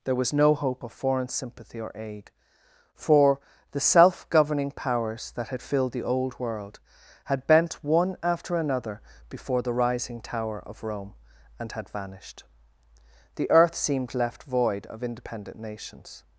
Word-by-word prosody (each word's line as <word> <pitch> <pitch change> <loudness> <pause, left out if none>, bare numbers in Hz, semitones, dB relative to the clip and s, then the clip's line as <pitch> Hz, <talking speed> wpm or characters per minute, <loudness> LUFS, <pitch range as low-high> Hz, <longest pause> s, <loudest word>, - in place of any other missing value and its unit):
There 130 - 0
was 125 +2 0
no 150 +1 +6
hope 130 -4 -3
of 115 - -9
foreign 130 -1 -1
sympathy 120 -2 -7
or 110 - -7
aid; 105 -1 -11 0.6
for 140 -3 +5 0.3
"the 140 - -4
self 175 +3 +7
governing 150 -3 +3
powers 115 -5 -3
that 120 -2 -6
had 130 -2 -6
filled 130 -3 -1
the 125 - -5
old 130 0 -2
world, 110 -4 -6 0.5
had 135 -1 -2
bent 160 0 +4
one 170 +5 +2
after 175 0 -1
another 130 -10 -2 0.3
before 125 - -3
the 120 -1 -3
rising 120 -1 -1
tower 110 -2 -5
of 105 +2 -15
Rome, 100 -2 -7 0.4
and - - -7
had - - -8
vanished. 95 -2 -10 0.9
The - - -3
earth 165 0 +7
seemed 135 -4 -1
left 120 -1 -2
void 120 -7 -1
of 115 +2 -11
independent 115 -3 -9
nations." 110 -1 -12
125 Hz, 155 wpm, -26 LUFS, 115-140 Hz, 0.9 s, self